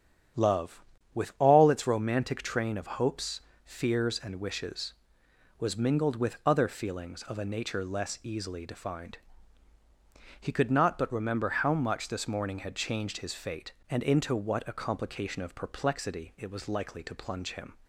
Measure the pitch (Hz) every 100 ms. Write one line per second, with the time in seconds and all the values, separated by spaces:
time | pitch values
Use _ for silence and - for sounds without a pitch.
0 | _ _ _ - 107 92 85 - - -
1 | _ 113 110 - 139 147 156 139 - 113
2 | 110 123 127 131 - 120 113 104 85 -
3 | 127 - - - - _ - - 123 117
4 | 117 113 107 92 101 - 92 - - -
5 | _ _ _ _ _ - 117 101 120 151
6 | 156 113 117 - 147 151 113 - 104 90
7 | 87 90 - 104 101 107 117 101 92 98
8 | 98 - 117 107 95 90 82 82 98 87
9 | 87 - - - - - - - _ _
10 | _ - - - - - 120 135 170 -
11 | 131 117 110 117 107 - 143 156 117 104
12 | - 107 - 104 101 98 95 95 - 113
13 | 104 - 90 - - 80 - - - 127
14 | - 143 - 120 104 110 - - - 104
15 | 107 - 101 - 87 - - - 139 139
16 | 104 85 82 - 101 98 - 104 95 87
17 | 80 90 - 92 90 - - -